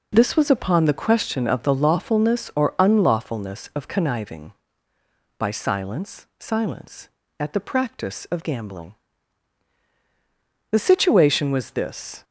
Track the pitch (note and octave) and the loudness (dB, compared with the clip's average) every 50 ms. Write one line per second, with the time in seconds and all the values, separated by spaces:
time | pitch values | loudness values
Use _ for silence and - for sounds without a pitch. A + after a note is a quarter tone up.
0 | _ _ - G#3+ B3 - - D#4+ D4 - C4+ - - F#3 F3+ E3+ D#3+ D3+ C#3+ - | _ _ 4 4 4 4 2 0 2 2 2 0 2 2 2 4 4 2 0 0
1 | - - A3+ A3 - - - C#3 B2 A2 G#2+ B2 - D3 C#3 C3 D3 D3+ E3 F3+ | 0 0 0 0 0 -4 -4 -2 0 0 -2 0 0 0 0 2 2 2 2 0
2 | - - A3+ G#3+ A3 A3+ A#3 A#3+ - - _ D3+ D3 D3 - - F#3 G3+ A3 A3 | 0 0 0 2 2 2 0 -2 -4 -6 _ 0 0 0 2 2 4 4 4 4
3 | F#3+ C#3 A2+ A2 - - A#2 G#2+ G2 F#2+ G2 - - - _ D3 - - - G3 | 4 4 2 2 -2 -6 -6 -6 -6 -6 -8 -10 -12 -10 _ -10 -8 -4 -4 -2
4 | E3+ D3 B2 A2+ G#2+ - E2+ D#2 D2+ F2+ - _ _ _ _ _ _ _ _ _ | 0 0 -2 -4 -6 -8 -10 -14 -14 -16 -20 _ _ _ _ _ _ _ _ _
5 | _ _ _ _ _ _ _ _ A2 G2+ G#2+ - - - G2 G2 F#2+ F#2+ G#2 C#3+ | _ _ _ _ _ _ _ _ -4 -4 -4 -4 -4 -4 -4 -4 -4 -6 -6 -8
6 | G3 - - - _ _ _ _ - - A3 A3 A3+ F3+ - - - - - - | -8 -10 -14 -20 _ _ _ _ -8 -6 -4 -2 -2 -4 -6 -8 -14 -18 -20 -20
7 | - _ _ _ _ _ _ _ D3+ D3 - G3 - - - C4 C4 - _ - | -20 _ _ _ _ _ _ _ -8 -4 -4 -6 -6 -2 -2 -2 -2 -2 _ -8
8 | - G2 - - - - F3 E3 - - C#3 A#2+ A2 G2+ F#2+ F2 E2 F2 G#2+ _ | -8 -8 -8 -10 -8 -8 -8 -6 -4 -4 -4 -4 -6 -8 -10 -12 -12 -14 -18 _
9 | _ _ _ _ _ _ _ _ _ _ _ _ _ _ _ _ _ _ _ _ | _ _ _ _ _ _ _ _ _ _ _ _ _ _ _ _ _ _ _ _
10 | _ _ _ _ _ _ _ _ _ _ _ _ _ _ - A3 - - F#4 - | _ _ _ _ _ _ _ _ _ _ _ _ _ _ -2 0 4 4 4 4
11 | - F#4 B3+ F#3+ D#3 D3 - - D3+ C#3 C#3 C3 - - _ A#2+ F#2 - - - | 4 4 6 6 6 4 4 0 -2 0 -2 -2 -4 -4 _ -4 -4 -4 -6 -14
12 | - - - - _ _ | -16 -16 -18 -20 _ _